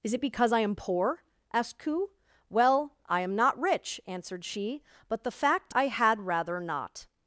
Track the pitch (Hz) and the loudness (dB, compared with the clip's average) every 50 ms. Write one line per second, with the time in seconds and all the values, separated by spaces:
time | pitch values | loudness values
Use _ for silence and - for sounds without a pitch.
0 | - 214 233 240 285 262 - - 247 226 233 226 220 208 208 - - - 185 175 | -2 -4 -2 -2 -2 -4 2 2 2 4 4 2 2 0 -2 -4 -4 -2 0 0
1 | 185 240 320 - _ _ _ _ _ _ - 233 233 - - - - 311 302 359 | 0 0 -2 -4 _ _ _ _ _ _ -2 -2 -2 -2 -10 -8 -6 -4 -2 -2
2 | 403 403 _ _ _ _ _ _ _ _ 175 220 240 254 269 277 302 285 _ _ | -4 -4 _ _ _ _ _ _ _ _ 2 4 6 6 6 4 2 -2 _ _
3 | _ - 175 180 180 185 196 208 233 269 - 214 285 392 339 - - - - - | _ -2 0 0 0 0 2 2 2 2 2 2 0 0 0 0 -2 -8 -12 -12
4 | _ - 185 180 170 - 185 180 175 - - 208 202 214 277 294 _ _ - - | _ -10 -10 -10 -8 -10 -12 -10 -10 -8 -6 -4 -4 -4 -6 -8 _ _ -20 -20
5 | _ _ 220 214 - 240 - - 294 285 320 370 _ _ - 247 277 277 208 214 | _ _ -6 -4 -4 -8 -4 0 2 2 2 0 _ _ 0 0 0 0 2 2
6 | 240 220 226 208 196 185 175 165 165 165 175 180 175 170 151 143 113 - _ - | 4 4 4 2 -2 -2 -2 0 0 -2 -6 -6 -4 -4 -4 -6 -6 -8 _ -20
7 | - _ _ _ _ | -20 _ _ _ _